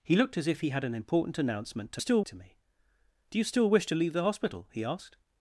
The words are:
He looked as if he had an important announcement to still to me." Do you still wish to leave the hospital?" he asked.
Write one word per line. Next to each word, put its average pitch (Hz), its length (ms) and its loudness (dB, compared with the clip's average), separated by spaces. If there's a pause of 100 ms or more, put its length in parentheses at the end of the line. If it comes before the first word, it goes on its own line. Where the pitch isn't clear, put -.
He 160 120 4
looked 262 220 2
as 151 100 -2
if 160 140 -2
he 156 80 0
had 135 140 -2
an 120 120 -2
important 160 420 -2
announcement 110 540 -4
to - 100 -10
still 226 260 2
to - 120 -10
me." 92 220 -20 (720)
Do 208 80 -4
you 226 60 2
still 220 260 2
wish 202 160 6
to 160 100 -2
leave 165 180 0
the 175 100 0
hospital?" 202 480 -2
he 110 120 -4
asked. 147 320 -8 (240)